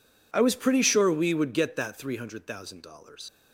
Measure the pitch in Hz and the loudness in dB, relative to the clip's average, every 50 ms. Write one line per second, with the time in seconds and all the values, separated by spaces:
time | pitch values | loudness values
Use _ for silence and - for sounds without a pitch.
0 | _ _ _ _ _ _ - 190 233 254 - - - 262 262 262 233 - - 214 | _ _ _ _ _ _ 2 4 4 4 2 2 0 2 2 4 2 4 4 4
1 | 202 185 160 151 170 175 170 156 156 135 107 160 160 151 - - 123 110 107 - | 4 4 2 2 0 0 2 0 0 0 2 0 0 0 -2 -6 -6 -6 -8 -10
2 | - 139 123 110 120 110 107 110 - - 110 98 92 - 98 87 80 82 78 78 | -8 -8 -6 -6 -8 -10 -12 -14 -12 -12 -12 -12 -12 -14 -16 -16 -18 -20 -20 -20
3 | 95 92 - - - - _ _ _ _ | -20 -20 -20 -18 -18 -20 _ _ _ _